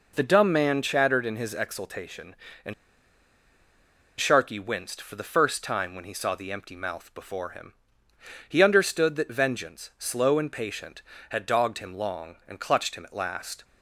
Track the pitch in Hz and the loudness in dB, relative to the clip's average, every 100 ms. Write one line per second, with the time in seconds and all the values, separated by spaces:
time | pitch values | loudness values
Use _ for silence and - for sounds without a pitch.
0 | _ - 131 196 208 156 147 143 131 143 | _ -2 6 6 6 4 2 0 0 2
1 | 139 131 117 110 113 107 107 - 95 - | 4 4 0 -4 -6 -4 -6 -6 -10 -10
2 | 87 - 82 - - - - 107 _ _ | -12 -14 -18 -20 -20 -14 -14 -14 _ _
3 | _ _ _ _ _ _ _ _ _ _ | _ _ _ _ _ _ _ _ _ _
4 | _ - - 147 - 107 98 104 95 - | _ -6 4 4 4 -8 -4 -6 -6 -14
5 | - 104 101 165 147 - - 110 92 92 | -12 -12 0 2 2 0 -4 -4 -4 -8
6 | 90 - 104 92 95 98 - 90 92 85 | -12 -6 -4 -4 -6 -10 -10 -8 -8 -8
7 | - - - 95 87 - 87 _ _ _ | -14 -18 -8 -8 -8 -12 -20 _ _ _
8 | _ _ - - - 151 196 202 190 - | _ _ -20 -20 -2 6 8 8 4 2
9 | 160 151 151 120 135 117 82 82 - _ | 0 0 -4 0 0 0 -8 -14 -20 _
10 | - 120 131 147 151 - 110 - 80 - | -8 2 4 4 0 -6 -6 -8 -12 -18
11 | - - - 110 101 120 120 110 98 92 | -20 -20 -8 -6 2 2 2 -2 -12 -6
12 | 104 87 82 85 - 98 - 139 - - | -4 -4 -10 -18 -18 -14 0 0 0 -10
13 | 85 101 90 90 - - _ _ | -12 -6 -6 -6 -10 -14 _ _